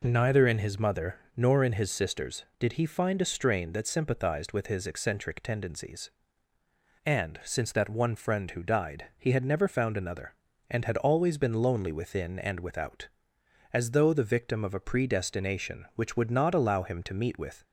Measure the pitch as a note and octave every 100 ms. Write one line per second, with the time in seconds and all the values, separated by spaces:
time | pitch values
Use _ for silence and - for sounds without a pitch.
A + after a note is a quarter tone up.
0 | B2 A#2+ B2 C#3 B2+ A2 G#2 G2 A2 F#2+
1 | E2 - _ - B2 C#3 C3 G#2 G2+ -
2 | F#2+ - B1+ - - _ A#2+ - D#3+ -
3 | F#3 F#3+ F3 - C3 G2 E2+ G2 A2 E3
4 | D#3 B2 F2+ D2+ E2 G#2 - G2 G2 -
5 | - G2+ - - - G#2+ F#2+ D2+ - -
6 | - _ _ _ _ _ _ _ _ _
7 | - C#3 E2 - - - A2+ - G#2 A2
8 | A#2+ A2 - G#2 F#2 F2+ F2 A2 D#2+ D2
9 | - _ C3 C3 C3 D3+ G3 - A2+ G#2
10 | F2+ F2 - _ _ _ _ A#2+ A#2 A2+
11 | C#3 D#3+ F3 D3 C3 A2 B2 A#2+ F2+ D2+
12 | F2 G2 E2+ F#2 G2+ F2+ F2 D#2+ D2 -
13 | - _ _ _ _ _ _ A#2+ A#2+ C#3
14 | D#3 D#3 G#2 A#2+ - A2 G2+ G2 - B2
15 | C3 F#2+ - G2 F#2+ F#2+ - - - -
16 | A2+ - A#2 B2 D#3+ F3+ A2+ G2 F2+ F2
17 | - F#2+ A#2+ - C#2+ - _